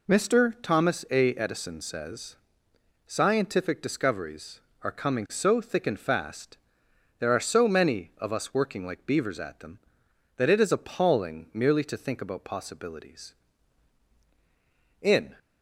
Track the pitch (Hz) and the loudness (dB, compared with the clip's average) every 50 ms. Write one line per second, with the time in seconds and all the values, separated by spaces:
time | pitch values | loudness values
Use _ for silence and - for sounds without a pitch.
0 | _ - 190 208 - - 247 240 247 233 226 - - - 165 160 165 175 165 - | _ 4 4 4 4 4 4 4 4 4 0 -6 0 2 4 4 4 2 0 -2
1 | - - 127 131 131 127 - - 110 92 98 - - 87 82 80 82 - - 80 | -6 0 2 2 4 2 2 -2 -4 -4 -4 -8 -10 -10 -10 -10 -12 -10 -10 -8
2 | 76 80 107 123 - - - _ _ _ _ _ _ _ _ _ _ _ _ _ | -10 -10 -12 -12 -14 -18 -18 _ _ _ _ _ _ _ _ _ _ _ _ _
3 | _ _ - - 160 190 214 220 196 - - 185 - - - - - 120 - - | _ _ 0 2 2 4 4 2 0 0 0 0 0 0 -4 -4 -6 -10 -6 0
4 | - 135 117 95 87 78 78 78 - - - _ _ _ _ _ - 101 - - | 0 0 0 0 -8 -10 -10 -14 -16 -18 -20 _ _ _ _ _ -6 -6 -6 -2
5 | - 143 135 117 104 - - - - 185 226 240 - - - 226 - 139 107 - | -2 -2 -2 -2 -4 -6 -8 0 2 2 2 2 0 -2 -4 -2 -2 -2 -4 -4
6 | - - 131 101 78 73 - - - _ - _ _ _ _ _ _ _ _ _ | -2 -2 -2 -2 -2 -6 -14 -16 -18 _ -20 _ _ _ _ _ _ _ _ _
7 | _ _ _ _ 123 120 120 113 - - - 226 240 220 185 185 180 160 120 95 | _ _ _ _ 0 2 2 2 0 2 2 4 4 4 4 4 4 4 2 -2
8 | 85 - _ - - 104 110 107 - - - 135 139 135 - 104 90 90 90 - | -6 -12 _ -8 -6 -4 -4 -6 -6 -4 -2 -2 -2 -2 -4 -8 -8 -8 -10 -8
9 | _ - 135 160 123 104 85 82 82 71 - _ - 78 90 - _ _ _ _ | _ 0 0 0 0 -2 -6 -8 -10 -12 -12 _ -18 -18 -18 -20 _ _ _ _
10 | _ _ _ _ _ _ _ - 127 139 196 208 220 170 151 - - - - - | _ _ _ _ _ _ _ 0 4 4 6 4 4 2 2 -2 -2 -12 -2 2
11 | 185 180 151 113 92 82 80 80 82 - - 110 120 143 151 151 143 - 120 107 | 4 4 4 2 0 -4 -8 -12 -16 -10 -4 0 2 2 2 2 0 -4 -8 -8
12 | - - 123 - 117 92 95 - _ - 101 95 - - - 78 90 87 80 76 | -6 -8 -6 -6 -8 -8 -8 -10 _ -8 -8 -8 -8 -10 -14 -12 -12 -12 -12 -12
13 | - 71 - - - - _ _ _ _ _ _ _ _ _ _ _ _ _ _ | -16 -18 -20 -18 -20 -20 _ _ _ _ _ _ _ _ _ _ _ _ _ _
14 | _ _ _ _ _ _ _ _ _ _ _ _ _ _ _ _ _ _ _ _ | _ _ _ _ _ _ _ _ _ _ _ _ _ _ _ _ _ _ _ _
15 | - 196 208 151 78 67 - - _ _ _ _ | 2 4 4 4 2 -4 -16 -20 _ _ _ _